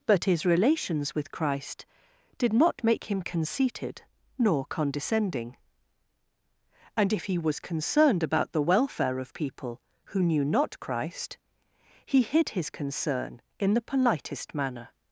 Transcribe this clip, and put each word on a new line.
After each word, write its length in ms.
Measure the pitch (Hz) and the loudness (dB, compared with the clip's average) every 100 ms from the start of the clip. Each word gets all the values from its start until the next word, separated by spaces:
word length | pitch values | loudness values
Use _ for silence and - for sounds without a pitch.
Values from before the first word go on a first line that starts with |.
But 200 | - 196 | 2 2
his 200 | - 170 | 2 0
relations 680 | 180 170 226 320 - 156 147 | 2 4 4 2 0 -2 -2
with 160 | - - | -4 -6
Christ 540 | - 156 139 - - - _ _ _ _ _ | -4 -2 -2 -6 -12 -14 _ _ _ _ _
did 160 | 240 | 0
not 300 | 220 330 - | 4 2 2
make 220 | 220 233 | 0 0
him 160 | - 196 | -2 -4
conceited, 840 | 180 170 156 - 262 - - - - _ _ - | -2 -2 0 0 0 -2 -10 -10 -20 _ _ 0
nor 280 | 226 147 | 2 2
condescending. 920 | 135 - 147 143 - 220 208 143 117 - _ _ _ _ _ _ _ _ _ _ _ _ - | -2 -2 -2 -2 -2 0 0 -4 -8 -14 _ _ _ _ _ _ _ _ _ _ _ _ -6
And 180 | - 196 | 0 0
if 120 | 185 | 0
he 120 | - 175 | -2 0
was 220 | 160 151 | 0 -2
concerned 640 | - 165 - 294 311 185 | -4 -4 0 4 4 4
about 280 | 156 156 127 | 0 0 0
the 100 | 156 | 0
welfare 580 | 147 196 269 - 131 127 | 2 2 2 0 -2 -2
of 160 | 127 | -6
people 480 | - 143 - 127 120 _ _ - | -6 -6 -4 -10 -10 _ _ -6
who 160 | 196 | 0
knew 220 | 175 151 | 2 2
not 360 | 139 214 302 - | 2 2 0 -6
Christ, 580 | - 120 147 - - - _ _ _ _ _ _ - | -6 -4 -4 -6 -10 -12 _ _ _ _ _ _ 2
he 160 | 269 | 2
hid 280 | 233 311 311 | 4 2 2
his 200 | 190 156 | -2 -4
concern 720 | - 139 - - 131 120 123 _ _ | -4 -4 -2 -2 -2 -4 -10 _ _
in 140 | 170 | 0
the 80 | 214 | 0
politest 720 | - 277 254 156 - 143 - | 0 2 2 2 -4 -8 -6
manner. 360 | 147 135 123 117 _ _ | -4 -4 -6 -12 _ _